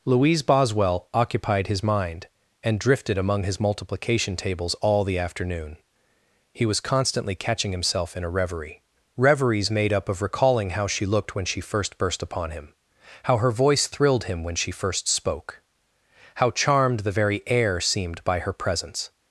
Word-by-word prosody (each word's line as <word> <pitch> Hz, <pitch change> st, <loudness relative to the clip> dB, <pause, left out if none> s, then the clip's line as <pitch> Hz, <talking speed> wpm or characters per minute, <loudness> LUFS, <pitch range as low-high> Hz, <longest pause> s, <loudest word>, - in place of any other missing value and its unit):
Louise 140 Hz, +6 st, +4 dB
Boswell 110 Hz, -11 st, +2 dB
occupied 105 Hz, -4 st, 0 dB
his 105 Hz, -2 st, -2 dB
mind 100 Hz, -5 st, -1 dB, 0.4 s
and 110 Hz, -2 st, 0 dB
drifted 120 Hz, -2 st, +2 dB
among 100 Hz, +1 st, 0 dB
his 95 Hz, 0 st, -3 dB
multiplication 105 Hz, +1 st, -1 dB
tables 90 Hz, -3 st, -3 dB
all 105 Hz, -1 st, +3 dB
the 95 Hz, -2 st, -2 dB
afternoon. 85 Hz, -2 st, -6 dB, 0.7 s
He 120 Hz, -, -1 dB
was 105 Hz, -3 st, +2 dB
constantly 130 Hz, -7 st, 0 dB
catching 105 Hz, +2 st, -2 dB
himself 90 Hz, -1 st, -1 dB
in 90 Hz, -, -6 dB
a 85 Hz, -, -4 dB
reverie 85 Hz, -4 st, -4 dB, 0.3 s
reveries 125 Hz, -7 st, +4 dB
made 105 Hz, -1 st, +1 dB
up 100 Hz, +1 st, -1 dB
of 100 Hz, -2 st, -3 dB
recalling 110 Hz, -1 st, +2 dB
how 100 Hz, +1 st, -2 dB
she 100 Hz, +3 st, -1 dB
looked 105 Hz, +1 st, -1 dB
when 100 Hz, -3 st, -4 dB
she -, -, -2 dB
first -, -, -4 dB
burst -, -, -1 dB
upon -, -, -6 dB
him; -, -, -13 dB, 0.5 s
how -, -, +3 dB
her 130 Hz, 0 st, +2 dB
voice 135 Hz, +4 st, +4 dB
thrilled 135 Hz, -6 st, +2 dB
him 85 Hz, -3 st, -6 dB
when 85 Hz, 0 st, -7 dB
she -, -, 0 dB
first -, -, -3 dB
spoke; -, -, -1 dB, 0.7 s
how -, -, +3 dB
charmed 130 Hz, -5 st, +3 dB
the 105 Hz, +1 st, -2 dB
very 105 Hz, 0 st, 0 dB
air 115 Hz, -8 st, +2 dB
seemed 90 Hz, -2 st, -1 dB
by -, -, 0 dB
her -, -, -4 dB
presence. -, -, -4 dB
105 Hz, 170 wpm, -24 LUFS, 90-120 Hz, 0.7 s, Louise